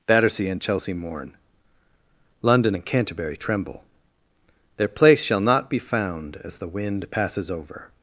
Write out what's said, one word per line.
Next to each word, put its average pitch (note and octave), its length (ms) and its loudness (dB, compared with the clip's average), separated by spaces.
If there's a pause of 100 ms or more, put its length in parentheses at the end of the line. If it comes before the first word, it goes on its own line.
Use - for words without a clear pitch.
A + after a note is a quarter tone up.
Battersea A2 420 2
and F#2+ 100 -4
Chelsea G2 340 -2
mourn, E2 420 -8 (1040)
London A#2+ 320 4
and F#2+ 140 -6
Canterbury E2+ 500 -2
tremble, - 480 -6 (920)
Their G#2 100 0
place D#3 340 6
shall G2+ 200 0
not C3 280 2
be B2+ 100 -2
found E2+ 680 -4
as E2+ 140 -12
the F2 100 -8
wind G2 420 -6
passes G2 400 -4
over. D#2+ 380 -10 (140)